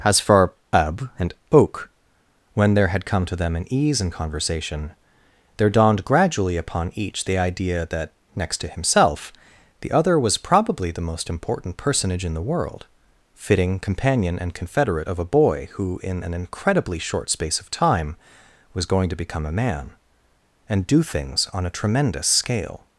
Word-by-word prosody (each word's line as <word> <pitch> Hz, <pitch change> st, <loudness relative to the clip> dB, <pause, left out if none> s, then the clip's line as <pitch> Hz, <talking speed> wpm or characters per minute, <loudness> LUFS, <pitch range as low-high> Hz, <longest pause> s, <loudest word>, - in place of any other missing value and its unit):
As 105 Hz, -2 st, +7 dB
for 95 Hz, -4 st, +5 dB, 0.2 s
Ab 90 Hz, -, +1 dB
and 85 Hz, -1 st, -3 dB, 0.2 s
Oak, -, -, +5 dB, 0.6 s
when 105 Hz, 0 st, +4 dB
there 100 Hz, -1 st, +5 dB
had 95 Hz, 0 st, -3 dB
come 95 Hz, -4 st, 0 dB
to 90 Hz, -, -6 dB
them 85 Hz, -1 st, -2 dB
an 90 Hz, +7 st, -7 dB
ease 140 Hz, -1 st, +2 dB
in 90 Hz, -, -2 dB
conversation, 80 Hz, -1 st, -4 dB, 0.7 s
there 105 Hz, -1 st, +4 dB
dawned 110 Hz, -2 st, +4 dB
gradually 105 Hz, -, +3 dB
upon 85 Hz, +1 st, -5 dB
each 100 Hz, -3 st, -5 dB
the 95 Hz, 0 st, 0 dB
idea 90 Hz, -2 st, -2 dB
that, 80 Hz, -3 st, -6 dB, 0.2 s
next -, -, -3 dB
to -, -, -7 dB
himself, -, -, +3 dB, 0.5 s
the -, -, -8 dB
other -, -, +4 dB
was -, -, +3 dB
probably 90 Hz, -3 st, +2 dB
the 85 Hz, -, -8 dB
most 80 Hz, 0 st, -6 dB
important 90 Hz, +2 st, -6 dB
personage 95 Hz, -10 st, 0 dB
in 85 Hz, -2 st, -4 dB
the 80 Hz, -, -5 dB
world, -, -, -4 dB, 0.5 s
fitting 95 Hz, -2 st, +1 dB
companion 95 Hz, -2 st, -1 dB
and 90 Hz, -1 st, -6 dB
confederate 90 Hz, -, -2 dB
of 95 Hz, -2 st, -5 dB
a 85 Hz, -, -2 dB
boy 150 Hz, -, +3 dB
who 95 Hz, -2 st, -5 dB
in 90 Hz, -2 st, -6 dB
an 85 Hz, +1 st, -7 dB
incredibly 90 Hz, -, -1 dB
short -, -, -4 dB
space 80 Hz, -1 st, 0 dB
of -, -, -22 dB
time 80 Hz, 0 st, +1 dB, 0.6 s
was 90 Hz, -2 st, -3 dB
going 95 Hz, -1 st, +1 dB
to 95 Hz, -, -6 dB
become 85 Hz, -2 st, -7 dB
a 75 Hz, -, -7 dB
man 110 Hz, -, -3 dB, 0.8 s
and 95 Hz, -3 st, -1 dB
do 150 Hz, +4 st, +5 dB
things 70 Hz, -, -1 dB
on 90 Hz, -, -4 dB
a 90 Hz, -, -4 dB
tremendous 110 Hz, -, -1 dB
scale. -, -, +2 dB
90 Hz, 170 wpm, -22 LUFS, 85-105 Hz, 0.8 s, As